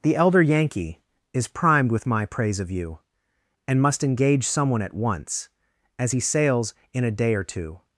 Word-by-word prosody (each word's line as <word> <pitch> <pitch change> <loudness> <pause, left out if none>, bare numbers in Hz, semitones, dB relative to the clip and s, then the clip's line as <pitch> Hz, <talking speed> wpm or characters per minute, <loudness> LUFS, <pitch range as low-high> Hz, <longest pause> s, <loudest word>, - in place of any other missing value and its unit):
The 155 +1 +3
elder 185 +2 +6
Yankee 145 - +1 0.3
is 125 -3 -2
primed 150 -6 +3
with 115 +2 -2
my 110 -3 0
praise 105 -2 -3
of 95 -2 -6
you, 85 -4 -7 0.7
and 130 0 +2
must 140 +1 +2
engage 135 -2 +2
someone 135 -6 +1
at 95 - -8
once, 105 -8 -4 0.5
as 125 0 -1
he 130 -2 -1
sails 125 -8 +1 0.2
in 125 -1 -2
a 120 - 0
day 115 +1 0
or 100 - -2
two. 85 -1 -10
120 Hz, 180 wpm, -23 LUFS, 100-140 Hz, 0.7 s, elder